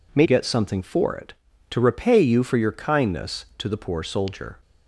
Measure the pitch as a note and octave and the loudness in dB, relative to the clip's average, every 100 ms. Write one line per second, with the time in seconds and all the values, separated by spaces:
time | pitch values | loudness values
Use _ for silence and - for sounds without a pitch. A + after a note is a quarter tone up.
0 | _ C3+ D#3+ B2+ - B2 G#2 G2 - - | _ 2 4 4 2 -2 -2 -4 -4 -2
1 | - - - - _ _ _ B2 A#2+ - | -2 -4 -14 -20 _ _ _ 2 2 2
2 | A#3 A#3 C#3 A#2 B2+ B2 G#2+ - - D3+ | 2 4 6 2 2 0 0 -4 -2 0
3 | A#2 D#2+ G#1 - - - G#2+ G#2 - E2 | 0 -2 -6 -10 -14 -10 -6 -6 -6 -6
4 | D#2 G#2 F#2+ - A1+ - _ _ | -4 -4 -4 -6 -14 -16 _ _